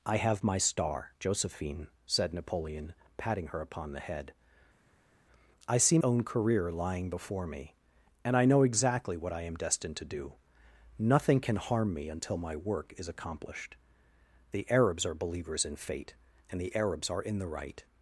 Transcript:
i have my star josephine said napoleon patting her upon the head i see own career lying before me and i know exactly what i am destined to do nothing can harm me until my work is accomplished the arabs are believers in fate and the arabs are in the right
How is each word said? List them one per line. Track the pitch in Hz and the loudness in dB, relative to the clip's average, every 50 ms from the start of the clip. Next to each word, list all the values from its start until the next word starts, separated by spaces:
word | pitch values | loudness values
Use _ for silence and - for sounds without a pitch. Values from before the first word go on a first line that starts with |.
| _ | _
i | - 110 | 2 2
have | 107 101 113 110 101 - | 4 4 2 2 2 2
my | 104 95 | 0 2
star | 95 - - - - 87 76 73 - - - _ _ | 2 2 2 2 0 -2 0 -2 -4 -6 -10 _ _
josephine | - 95 101 - - 90 - - 80 73 71 80 76 - _ _ _ | -2 -2 0 0 -2 -4 -4 -6 -6 -6 -6 -6 -10 -12 _ _ _
said | - - - 95 82 80 | 0 2 2 2 2 -2
napoleon | 87 82 - 95 85 80 78 76 76 76 80 - _ - - _ | -6 -4 -2 -4 -2 -2 -4 -6 -8 -8 -10 -12 _ -20 -16 _
patting | - - 113 107 95 82 | -6 -2 -2 -2 -2 -2
her | 76 - 82 | -4 -6 -6
upon | 78 - - 82 78 73 | -6 -6 -8 -8 -8 -6
the | 71 71 | -8 -8
head | - - 85 73 69 69 - _ _ _ _ _ - _ _ _ _ _ _ _ _ _ _ _ _ _ _ _ _ _ _ _ - | -6 -6 -6 -6 -8 -10 -16 _ _ _ _ _ -20 _ _ _ _ _ _ _ _ _ _ _ _ _ _ _ _ _ _ _ -2
i | - 120 | 2 4
see | 127 - - 170 160 156 | 4 6 6 6 6 6
own | 127 120 120 113 | 4 2 2 0
career | - - 123 104 113 117 104 87 87 | 0 0 0 2 4 4 2 2 0
lying | 85 82 85 92 92 90 92 90 | -2 -2 -2 -2 -2 -2 -2 -4
before | 87 87 - - 104 95 90 | -6 -8 -6 -6 -4 -4 -4
me | 82 71 71 69 - _ _ _ _ _ _ _ _ _ _ _ | -6 -8 -10 -12 -14 _ _ _ _ _ _ _ _ _ _ _
and | 120 127 | 2 4
i | 127 123 | 6 8
know | 131 135 139 | 8 8 8
exactly | 135 127 117 104 131 127 120 123 - - 87 | 8 6 4 4 2 2 2 0 -2 -4 -6
what | 82 82 90 | -4 -4 -6
i | 85 85 | -4 -4
am | 85 85 82 | -6 -6 -6
destined | 78 82 80 - - - 85 76 | -4 -2 -2 -2 -2 -2 -8 -8
to | - 78 | -8 -8
do | 73 78 73 69 67 - _ _ _ _ _ - - - - - - - | -8 -8 -8 -8 -10 -12 _ _ _ _ _ -20 -20 -20 -20 -20 -20 -6
nothing | - 107 113 135 147 - - 139 131 | -2 4 4 4 6 6 6 4 4
can | - - 110 | 4 0 -2
harm | 101 - - 120 113 110 104 87 | -2 0 0 0 2 2 0 -2
me | 73 73 76 | -2 -6 -6
until | 78 82 - - 104 | -8 -8 -6 -4 -4
my | 87 85 82 78 | -4 -4 -4 -6
work | 76 87 104 104 78 - - - | -6 -4 -4 -4 -4 -4 -8 -12
is | - 87 | -10 -10
accomplished | 85 82 - - - 80 - - - - - - - - _ _ _ _ _ _ _ _ _ _ _ _ - _ _ | -10 -10 -8 -8 -8 -8 -8 -10 -12 -12 -12 -12 -14 -16 _ _ _ _ _ _ _ _ _ _ _ _ -20 _ _
the | - 101 - - | -6 -6 0 4
arabs | 120 127 123 98 85 82 - | 6 8 8 6 4 2 -2
are | 92 80 | -4 -2
believers | 82 92 85 85 87 80 80 80 78 - | -2 -4 -4 -4 -4 -4 -4 -2 -2 -2
in | 78 73 | -4 -4
fate | - - - 67 71 - - - _ _ _ _ _ _ - | -8 -6 -6 -6 -6 -6 -12 -16 _ _ _ _ _ _ -8
and | - 90 | -6 -4
the | 90 92 - | -4 -2 0
arabs | 110 107 101 82 78 - - | 0 0 0 0 -2 -4 -4
are | 87 95 | -4 -4
in | - 107 107 | -2 -2 -4
the | 98 95 | -2 -4
right | 85 76 73 71 71 - - - _ _ _ | -4 -6 -6 -8 -10 -12 -16 -20 _ _ _